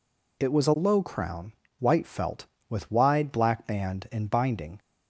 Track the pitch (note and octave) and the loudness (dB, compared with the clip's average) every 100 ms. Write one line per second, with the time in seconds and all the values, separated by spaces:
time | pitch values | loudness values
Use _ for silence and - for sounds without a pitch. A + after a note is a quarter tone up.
0 | _ _ _ _ C3 D3+ C#3 D3+ F#3+ G#3 | _ _ _ _ 2 4 4 2 2 0
1 | F3+ - F2 E2+ G2 _ _ _ B2 D#3+ | -2 -6 -6 -8 -12 _ _ _ 2 2
2 | - - E2 - - _ _ G#2+ - A2 | 0 -6 -6 -6 -18 _ _ -8 -2 2
3 | C3+ D3 C#3+ A2+ A2+ A2+ - G#2 G2 F#2+ | 4 2 0 2 2 0 -4 -4 -2 -6
4 | - A2 G#2 A#2+ C3 G#2+ D#2 F#2+ _ _ | -6 -6 -2 0 0 -4 -8 -14 _ _